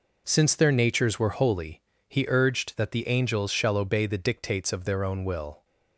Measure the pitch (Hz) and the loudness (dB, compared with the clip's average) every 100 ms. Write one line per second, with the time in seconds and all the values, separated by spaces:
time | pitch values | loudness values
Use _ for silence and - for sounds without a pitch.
0 | _ _ - - 156 - 151 131 117 - | _ _ -2 2 2 4 4 4 2 2
1 | 120 - 110 - 131 92 80 80 _ _ | 0 2 -2 2 0 0 -4 -12 _ _
2 | _ 139 - 131 131 123 - - 107 120 | _ -4 0 2 2 0 -8 -4 -2 -2
3 | 113 123 123 110 101 - 113 101 101 107 | 0 0 0 -2 -2 0 0 0 0 0
4 | 107 104 120 110 - 101 - 95 92 98 | 0 0 -2 -4 -4 -4 -2 -6 -4 -2
5 | 98 95 92 87 73 76 _ _ _ | -2 -2 -4 -4 -8 -12 _ _ _